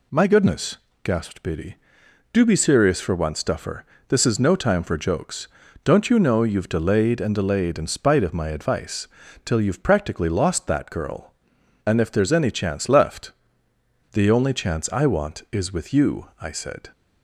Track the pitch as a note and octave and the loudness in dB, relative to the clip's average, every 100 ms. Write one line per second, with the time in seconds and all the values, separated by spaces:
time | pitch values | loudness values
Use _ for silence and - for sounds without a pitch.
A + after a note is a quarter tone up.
0 | _ C#3 G3 G#3 D3+ D2+ - - _ _ | _ 0 4 6 4 0 -8 -12 _ _
1 | - F2 - - F#2 D#2 D#2+ - _ _ | -4 -4 -4 -10 -8 -8 -10 -16 _ _
2 | _ _ _ A3+ A#3 F#3+ - C3 G2 F2 | _ _ _ 2 4 4 4 6 6 2
3 | - F2+ D#2 D#2 - D2+ - - _ _ | -2 -2 -2 -2 -4 -4 -6 -14 _ _
4 | _ C3 C3+ G#2+ C3 F#3 A#2+ F2+ E2+ D#2+ | _ 0 2 2 2 2 0 -2 -2 -4
5 | - D2+ - - - _ - - - F#3+ | -2 -4 -6 -16 -16 _ -20 -6 4 4
6 | - A#3 D#3+ A2+ A#2 G2 E2+ F2 E2 G#2+ | 4 2 4 2 2 -2 -2 -2 2 2
7 | A2+ A#2+ G2+ G#2 G2 G2+ E2+ D#2+ D#2+ - | 2 0 -2 -2 0 0 -2 -4 -8 -2
8 | C#3 D3+ F2+ E2 D#2 D2+ - A2 - - | 0 2 0 -4 -6 -6 -4 -6 -6 -12
9 | - _ - - - A#2 G2+ F2+ - G3+ | -14 _ -20 -20 -2 0 0 -2 2 2
10 | - - E2+ E2+ D#3+ F3 - D2+ - - | 0 -4 -2 0 0 -2 -4 -6 -4 -8
11 | D2 - - _ _ _ _ _ - A2+ | -8 -10 -16 _ _ _ _ _ 0 0
12 | A2 G#2+ F#2+ E3 C3+ - F#2 D2+ - C3+ | 2 0 2 2 0 -2 -6 -6 2 4
13 | - - - _ _ _ _ _ _ _ | 4 -4 -20 _ _ _ _ _ _ _
14 | _ G#2+ G2+ A#2+ C3+ B2+ G2+ D#2 - A2 | _ 0 2 2 2 -2 -4 -6 -4 -2
15 | D3 E2+ D2+ - _ G#2+ F#2+ F2+ - C#3 | 0 0 -4 -12 _ -6 -6 -8 -2 2
16 | B2+ A1 - _ E2 - - - - _ | 2 -2 -12 _ -12 -12 -12 -14 -18 _
17 | _ _ | _ _